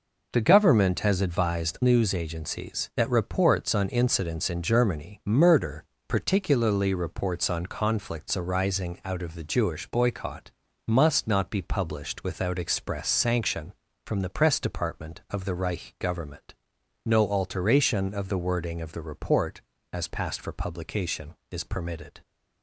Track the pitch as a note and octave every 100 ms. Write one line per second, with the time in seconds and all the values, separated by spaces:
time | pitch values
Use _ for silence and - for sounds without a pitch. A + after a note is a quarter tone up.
0 | _ _ _ A#2 A2 G3+ G3 A2+ F#2+ F2+
1 | G#2 F#2 F#2+ E2+ F2 E2+ E2 - B2+ B2
2 | G#2+ F#2 E2 E2 D#2 - E2+ - - -
3 | A#2 A#2+ - - F3 G2+ - G#2+ G2 A#2+
4 | B2 - E2+ E2 - F2 E2+ A#2 A2+ D#2
5 | F2 G#2 - A#2 E3+ D3+ D#2 D2+ _ _
6 | _ G#2+ - G3 - C3 A2+ G2+ G2 F#2
7 | E2+ - G2 F2 - F2 F2 - G#2+ A2
8 | - D#2+ - F#2+ F2 F#2 G2 G2 F2 F2
9 | F#2+ F2+ E2+ E2 D#2+ B2+ G2+ D2+ - A#2
10 | B2 - D2 - - _ _ _ - A#2
11 | D#3 - - G2 F#2+ G2+ - - E2+ D2+
12 | C#2+ - F#2 - F2+ F2+ E2+ - - D2+
13 | - - A#2 A#2+ - F2+ D#2 - _ _
14 | - G2+ F#2+ - D#3 - - - E2+ -
15 | D#2+ E2+ _ G2+ F#2+ F2 F2+ F2+ - _
16 | F2+ F2 D2+ C#2 - - _ _ _ _
17 | A2 A2+ G2+ G2+ F#2 G2 F#2 C#3 - G2+
18 | G2 G2+ F#2+ F#2+ F2 F2+ E2+ E2 D#2+ -
19 | D#2 D2+ - C#3+ E2 - _ _ _ F2
20 | - - F2 - - - F2+ E2+ E2+ G#2+
21 | F2 - D2+ - _ E2 - F#2 E2+ E2
22 | D2+ - _ _ _ _